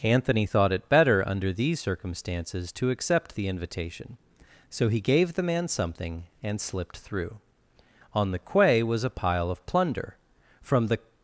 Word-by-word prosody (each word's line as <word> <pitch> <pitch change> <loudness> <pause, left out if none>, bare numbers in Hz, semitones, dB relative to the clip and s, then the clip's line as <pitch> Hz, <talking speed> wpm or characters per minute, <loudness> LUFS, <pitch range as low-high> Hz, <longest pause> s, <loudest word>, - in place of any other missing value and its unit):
Anthony 110 -2 +3
thought 100 0 +3
it 95 - -2
better 145 -10 +7
under 95 -1 -2
these 145 - 0
circumstances 90 -2 -6
to 125 - -1
accept 170 +6 0
the 105 -3 -3
invitation, 85 -2 -7 0.5
so 120 - 0
he 110 0 0
gave 165 - +4
the 185 - -1
man 170 0 -1
something, 85 - -4 0.2
and 105 -1 -4
slipped 90 -2 -6
through. 100 +2 -7 0.8
On 105 -3 +1
the 90 - -4
quay 190 - +5
was 115 +1 -1
a 130 - 0
pile 90 -1 -1
of 90 - -9
plunder 180 -7 -1 0.5
from 125 -5 +2
the 115 0 0
105 Hz, 160 wpm, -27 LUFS, 90-130 Hz, 0.8 s, better